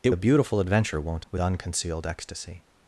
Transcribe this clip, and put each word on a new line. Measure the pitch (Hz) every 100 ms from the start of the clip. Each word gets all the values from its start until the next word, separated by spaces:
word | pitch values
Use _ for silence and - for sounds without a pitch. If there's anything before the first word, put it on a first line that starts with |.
"It | 120
a | 90
beautiful | 107 147 131 104
adventure, | 90 104 110 78
won't | 76 82 -
with | 90
unconcealed | 90 90 90 - 85 82
ecstasy. | 80 80 - - - 87 _ _